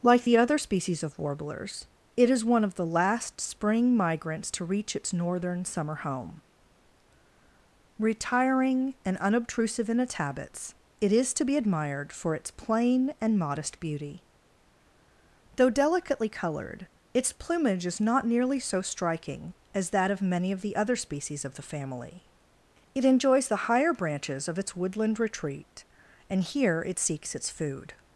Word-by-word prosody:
Like 245 0 +7
the 240 -1 +6
other 295 +6 +5
species 180 - -1
of 155 -3 -6
warblers 145 +1 -7 0.3
it 245 0 +7
is 255 -4 +3
one 230 -2 +5
of 190 -3 -3
the 180 - -2
last 180 +7 +1
spring 230 +3 +2
migrants 160 -4 -1
to 180 - -4
reach 200 +4 -2
its - - -3
Northern 180 0 -2
summer 155 -4 -4
home. 135 -5 -7 1.6
Retiring 260 +4 +2
and 185 0 0
unobtrusive 230 +1 0
in 230 +1 +2
its 250 0 0
habits, 140 -1 -6 0.3
it 205 0 +3
is 250 +2 +4
to 310 - +2
be 275 +2 +2
admired 150 - -1
for 165 -2 -3
its - - -7
"plain 255 +4 +1
and 220 -2 +3
modest 150 -3 -4
beauty." 150 +1 -7 1.3
Though 255 0 +6
delicately 280 -4 +2
colored, 185 +2 -7 0.3
its 250 0 +3
plumage 250 - 0
is 175 +4 -3
not 230 +4 +3
nearly 250 +3 +2
so 190 -6 -2
striking 170 0 -4 0.2
as 190 -3 -1
that 190 -1 +2
of 200 -1 -2
many 185 0 0
of 190 - -5
the 205 0 -5
other 240 +4 +2
species 145 -5 -6
of 140 0 -9
the 145 - -13
family. 135 +3 -9 0.7
It 265 0 -1
enjoys 265 0 +6
the 210 -2 0
higher 270 +9 +4
branches 145 -5 -4
of 170 +2 -4
its 195 -1 -4
woodland 215 +5 -1
retreat, 160 -11 -5 0.4
and 190 -1 +1
here 175 -5 +1
it 185 -2 -3
seeks 155 -3 -1
its - - -3
food. 145 -4 -7
195 Hz, 155 wpm, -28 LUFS, 165-245 Hz, 1.6 s, Like